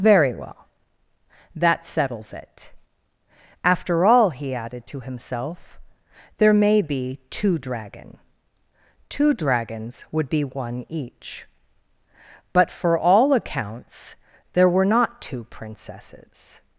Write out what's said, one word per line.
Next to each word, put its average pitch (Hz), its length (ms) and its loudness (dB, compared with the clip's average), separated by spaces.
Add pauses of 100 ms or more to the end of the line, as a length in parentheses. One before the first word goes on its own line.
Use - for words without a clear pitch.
"Very 180 320 6
well, - 340 -12 (880)
that 165 300 2
settles 123 480 -4
it. - 380 -16 (920)
After 175 400 2
all," 220 280 6
he 131 240 -6
added 120 320 -8
to 135 160 -10
himself, 127 760 -8 (600)
"there 214 160 6
may 208 260 4
be 135 400 -4 (100)
two 185 280 0
dragon." 117 580 -10 (920)
Two 294 240 2
dragons 117 760 -4
would 156 200 -2
be 151 120 0
one 123 460 -6
each. - 580 -10 (1080)
But 180 160 4
for 170 280 0
all 226 360 4
accounts - 840 -6 (380)
there 180 160 6
were 190 160 4
not 220 340 0
two 120 240 -8
Princesses. - 1160 -16 (180)